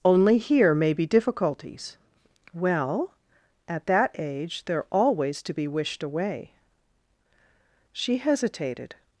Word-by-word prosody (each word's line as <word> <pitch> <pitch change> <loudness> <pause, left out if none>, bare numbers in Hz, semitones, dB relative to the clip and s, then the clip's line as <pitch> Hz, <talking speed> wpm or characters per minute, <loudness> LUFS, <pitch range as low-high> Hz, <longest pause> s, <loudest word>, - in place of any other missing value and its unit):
Only 190 +5 +7
here 230 - +5
may 155 +1 +2
be 165 +2 -1
difficulties" 225 +7 -1 0.6
"Well! 180 - -1 0.5
At 160 -2 -6
that 190 0 +3
age 155 +2 -6
they're 165 -5 -3
always 185 - +1
to - - -6
be 150 -2 -4
wished 150 +1 -4
away." 165 +7 -5 1.4
She 250 0 -1
hesitated. 240 - -3
175 Hz, 110 wpm, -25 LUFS, 155-225 Hz, 1.4 s, Only